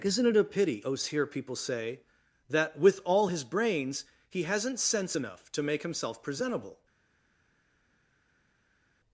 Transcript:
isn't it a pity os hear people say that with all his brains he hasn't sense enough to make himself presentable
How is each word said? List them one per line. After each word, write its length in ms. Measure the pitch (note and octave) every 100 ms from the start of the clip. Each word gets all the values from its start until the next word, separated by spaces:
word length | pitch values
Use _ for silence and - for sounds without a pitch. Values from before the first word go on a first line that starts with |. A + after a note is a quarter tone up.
isn't 220 | G3+ G3
it 120 | A#3+ G#3+
a 60 |
pity 420 | - F3 E3 -
os 240 | C3 C3+ -
hear 200 | D3+ C3+
people 300 | C#3 B2+ B2
say 440 | - A#2+ A2+ C3 _ _ _ _ _
that 300 | D3+ D#3 D3+
with 220 | F#3 F#3+
all 240 | F3 F#3+ G3+
his 160 | F3
brains 640 | A#2+ F3 A#3 E3 C3 C#3 - _ _
he 140 | E3+
hasn't 360 | D#3+ G#3 A#3 C4
sense 380 | - G#3+ F#3 D#3
enough 360 | A#2 F2+ -
to 100 | -
make 200 | D3 D3+
himself 400 | E3+ D#3+ B2 A2+
presentable 580 | - C#3 B3+ F#3+ G2+ - _ _ _ _ _ _ _ _ _ _ _ _ _ _ _ _ _ _ _ _ _ _ _